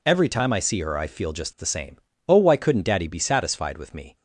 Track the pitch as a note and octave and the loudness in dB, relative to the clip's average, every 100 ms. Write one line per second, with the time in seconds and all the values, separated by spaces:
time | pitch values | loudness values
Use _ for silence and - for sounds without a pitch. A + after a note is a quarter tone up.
0 | D3 F3+ E3 A#2+ B2+ G#2 - G2+ D#2 D2 | 2 2 2 0 0 0 -2 -4 -4 -4
1 | D#2 - F2 D2+ D#2 _ - E2 C2 - | -6 -6 -6 -6 -10 _ -8 -8 -10 -18
2 | _ _ - G3 F3+ D3 - B2 F2+ G2 | _ _ 4 6 6 4 2 0 0 -2
3 | E2 E2 - C#3 - - D2+ C#2+ C#2 D#2 | -2 -6 -2 0 -2 -6 -6 -8 -14 -14
4 | D2+ _ | -18 _